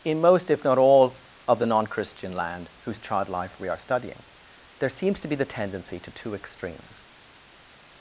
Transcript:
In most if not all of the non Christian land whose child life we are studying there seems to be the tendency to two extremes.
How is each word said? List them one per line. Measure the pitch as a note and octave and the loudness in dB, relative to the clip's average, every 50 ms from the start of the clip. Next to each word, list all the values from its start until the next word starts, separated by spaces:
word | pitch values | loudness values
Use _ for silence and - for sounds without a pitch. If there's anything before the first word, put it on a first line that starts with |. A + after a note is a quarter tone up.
| _ | _
In | E3 D#3 D#3 | -2 0 4
most | E3 F3 F#3 F3 F3+ - | 6 6 6 6 4 0
if | D3+ C#3 - | 0 0 2
not | C#3+ C3 | 2 4
all | C3 C3 C3+ C#3 C3+ C3 B2 B2 - - - - - - | 6 8 8 8 8 6 6 2 -10 -20 -20 -20 -10 0
of | - A#2+ G#2+ | 0 2 2
the | A#2+ | 2
non | A2+ A2+ A2 A2 | 2 2 0 0
Christian | G#2+ - A2+ G2+ - - - - F#2+ | -2 -4 -6 -6 -6 -8 -12 -12 -8
land | F#2 F2+ E2+ E2+ F2 F2 E2+ - - - | -6 -6 -6 -6 -8 -10 -12 -16 -18 -12
whose | - B2 G#2+ - | -10 -10 -10 -10
child | - - A2 F#2+ G2 G2 | -8 -4 -2 -2 -2 -2
life | F#2 F2+ F2+ F#2 - - | -4 -6 -6 -8 -10 -10
we | G2 | -6
are | F2+ E2 - | -6 -6 -6
studying | - - C3 B2+ B2 F2+ - - - - - - - - - - - - - - | -4 -4 -4 -4 -4 -8 -16 -16 -20 -20 -20 -20 -20 -20 -20 -20 -20 -20 -6 -4
there | C#3+ B2+ | -4 -4
seems | - - F#3 G3 G3 - | -4 -2 -2 -2 -2 -2
to | - | -4
be | D#3 D3 | -6 -4
the | C#3 C3+ | -4 -4
tendency | - - A#2+ G#2 G2 F#2+ F#2+ F2+ - F#2+ F2 | -4 -4 -8 -6 -6 -6 -10 -10 -10 -12 -12
to | - - | -12 -14
two | - - - A#2 G#2 | -18 -12 -10 -10 -10
extremes. | G2 - - - - - F2 D#2+ - - - - - - - - - - - - - - - - - - - - - - - - - | -10 -10 -14 -14 -10 -10 -12 -12 -14 -18 -20 -20 -20 -20 -20 -20 -20 -20 -20 -20 -20 -20 -20 -20 -20 -20 -20 -20 -20 -20 -20 -20 -20